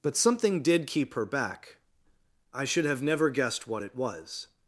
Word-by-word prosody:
But 145 -1 -2
something 225 -7 +4
did 170 0 +3
keep 145 -2 -2
her - - -1
back. - - -5 0.8
I 135 +2 -3
should 165 +5 +2
have 145 -3 0
never 155 +2 +2
guessed 130 -4 -1
what 110 -1 -5
it 100 +5 -11
was. 125 -3 -7
145 Hz, 180 wpm, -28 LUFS, 130-165 Hz, 0.8 s, something